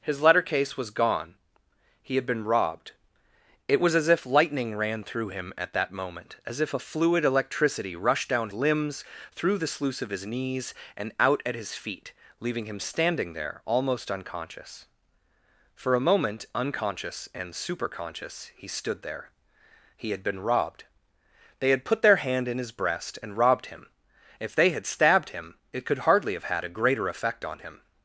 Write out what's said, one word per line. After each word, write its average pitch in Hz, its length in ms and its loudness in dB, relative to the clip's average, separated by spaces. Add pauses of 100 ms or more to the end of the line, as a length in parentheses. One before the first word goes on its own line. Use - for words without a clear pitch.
His 143 200 -2
letter 165 200 8
case 139 340 0
was 120 140 -4
gone. 95 460 0 (640)
He - 140 -6
had 127 100 2
been 117 180 -2
robbed. 104 500 0 (720)
It 139 120 4
was 170 140 4
as 156 140 4
if 165 180 4
lightning 135 500 2
ran 107 280 -2
through 113 260 -4
him 95 300 -6
at 90 140 -6
that 92 200 0
moment, 90 520 -8
as 120 140 -8
if 147 140 0
a 131 60 -4
fluid 165 440 2
electricity 131 720 2
rushed 113 320 0
down 117 240 0
limbs, 147 520 0 (280)
through 196 260 0
the 165 100 -2
sluice - 340 -2
of 110 80 -6
his 95 160 -6
knees, 131 480 -4 (240)
and 107 220 -6
out 139 260 4
at 123 100 -4
his 110 200 -10
feet, - 360 -10 (280)
leaving 117 260 -4
him 104 140 -8
standing 151 540 -2
there 76 300 -8
almost 127 460 0
unconscious. - 760 -10 (880)
For 127 180 0
a 123 120 2
moment 139 480 2
unconscious 113 800 -4
and 90 200 -10
superconscious - 1000 -8
he 101 120 -14
stood - 360 -6
there. 76 260 -10 (640)
He 110 140 -6
had 95 140 -4
been 98 160 -2
robbed. 101 460 0 (720)
They 135 100 2
had 131 160 2
put 220 160 2
their 202 160 8
hand 127 300 0
in 120 100 -2
his 123 140 -6
breast - 500 -4
and 104 160 -8
robbed 123 300 4
him. - 180 -16 (540)
If - 160 -6
they 175 140 6
had 123 160 -4
stabbed 160 440 4
him, 82 280 -12 (140)
it 127 140 -8
could 139 140 -2
hardly 156 340 2
have 85 120 -8
had 85 180 -2
a 87 60 -8
greater 110 380 0
effect 113 380 -4
on 78 140 -8
him. 80 220 -16 (220)